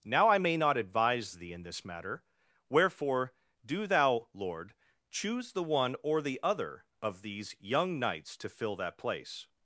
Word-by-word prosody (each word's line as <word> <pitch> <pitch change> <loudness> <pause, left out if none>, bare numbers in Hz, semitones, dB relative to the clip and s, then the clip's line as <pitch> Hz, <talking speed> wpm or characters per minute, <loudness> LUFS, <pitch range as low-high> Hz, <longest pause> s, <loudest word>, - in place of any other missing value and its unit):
Now - - +6
I 205 - +9
may 170 -3 +3
not 150 -2 +4
advise 115 +1 +2
thee 85 0 -12
in 85 0 -12
this 85 0 -9
matter, 85 -1 -8 0.5
wherefore 135 -8 +3 0.3
do 180 +9 -2
thou, 135 - +4
Lord, 90 0 -7 0.4
choose 240 +4 -3
the 185 - -2
one 135 -6 +2
or 155 +1 +1
the 140 -3 -3
other - - -1 0.2
of 100 -4 -4
these 105 -1 -8
young 165 - +1
knights 95 -10 -3
to - - -8
fill - - -4
that - - -5
place. - - -6
125 Hz, 170 wpm, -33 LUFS, 100-155 Hz, 0.5 s, I